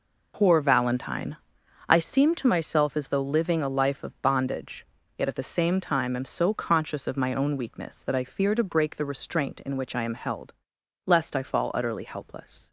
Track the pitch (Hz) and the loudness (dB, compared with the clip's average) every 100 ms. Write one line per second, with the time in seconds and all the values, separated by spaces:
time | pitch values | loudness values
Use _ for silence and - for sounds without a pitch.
0 | _ _ _ - 196 160 139 123 123 123 | _ _ _ 2 6 6 6 4 4 0
1 | - 62 - 151 _ _ _ _ - 170 | -2 -6 -6 -10 _ _ _ _ 2 2
2 | - - 294 330 262 175 160 156 147 156 | 4 2 4 4 2 2 2 0 2 -2
3 | 139 139 139 156 165 165 139 135 135 139 | -2 -2 2 0 2 0 0 0 0 0
4 | - _ 131 135 131 - - - - _ | -10 _ 0 2 0 -4 -8 -16 -20 _
5 | _ - 135 127 - - 170 190 - 139 | _ -4 -4 -2 -4 0 0 0 0 0
6 | 127 127 131 - 175 214 - 165 156 143 | 0 -4 -6 -2 0 0 2 2 2 -4
7 | - 135 131 127 143 139 117 - - - | -4 -2 -2 0 -2 -2 -6 -8 -12 -8
8 | - 131 123 - 196 214 196 160 151 - | -4 -4 -4 -2 0 0 0 0 0 -2
9 | 143 143 - 165 143 - - 135 131 123 | -6 -6 -4 -2 -2 -6 -6 -6 -4 -4
10 | 117 113 135 95 - _ _ _ _ _ | -4 -4 -6 -8 -10 _ _ _ _ _
11 | - 170 - 135 131 123 123 - 120 101 | 2 2 2 -6 -2 -2 0 -2 -2 -4
12 | 104 104 - - - - - | -6 -10 -12 -16 -16 -20 -20